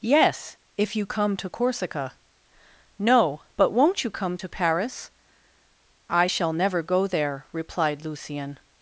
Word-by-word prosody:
"Yes, 285 +7 +3 0.2
if 210 +1 0
you 210 -1 0
come 205 0 -1
to 185 - -5
Corsica." 180 - -3 0.8
"No, 210 - +4
but - - +5
won't 305 - +4
you 235 - -2
come 185 -3 -4
to 185 - -8
Paris?" 175 +7 -1 1.0
"I 175 +1 +4
shall 165 -3 0
never 180 -1 +1
go 185 +3 +2
there," 145 -6 -2
replied 160 -2 -2
Lucien. 145 -2 -8
180 Hz, 135 wpm, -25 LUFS, 160-210 Hz, 1.0 s, but